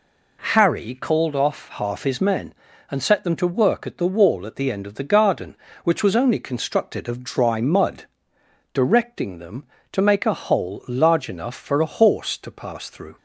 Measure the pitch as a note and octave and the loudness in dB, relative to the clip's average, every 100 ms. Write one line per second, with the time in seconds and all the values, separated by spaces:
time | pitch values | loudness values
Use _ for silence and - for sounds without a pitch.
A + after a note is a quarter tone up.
0 | _ _ _ _ - A3 G3 F#2+ G2+ B2+ | _ _ _ _ 0 4 4 2 -8 -10
1 | - D#3 E3 C#3 D3 - - - G#2 G2 | -2 0 0 0 -2 -2 -18 -6 -4 -2
2 | C3+ C3 G3 E3 F2 _ _ - _ C#3 | -2 0 0 0 -4 _ _ -20 _ -6
3 | - G#3 F3 E3 F3 F#3 G#3 G#2 - - | 0 0 2 -2 -2 2 2 2 -6 -2
4 | F3 G3 F#3+ G2 F#2+ - C#3 G2+ G2+ G#2+ | -2 4 4 4 -8 -4 -2 -2 -8 -8
5 | C#3+ G#3 G#3+ D3 E2+ - - - - E3 | 2 4 4 0 -8 -14 -20 -4 -2 2
6 | G3+ G#3 C4+ C#3+ - B2 - G3 - - | 2 4 2 0 -2 -6 -2 -4 -2 -8
7 | F#2 A#2+ B2 - A#2+ A2 B2 F#3+ C#3 - | -6 -8 -6 0 0 2 0 2 0 -4
8 | - _ _ _ _ _ _ - C3 A#3 | -20 _ _ _ _ _ _ -2 4 2
9 | A#3 - G#2+ F2 E2+ A2+ - _ _ - | 2 -8 -6 -6 -12 -12 -14 _ _ 0
10 | G3+ G3+ A3+ F3+ - B2+ F2+ G#2 - B2 | 2 2 0 -4 0 0 0 -6 -6 2
11 | D#3+ E3 - F2 F#2+ - - C#3+ D#3 - | 4 4 -2 -8 -8 -10 -2 0 0 4
12 | A3 G2 - - - - G2+ D#2+ - - | 4 4 -6 -10 -12 -12 -12 -10 -14 -14
13 | D#2+ - | -16 -16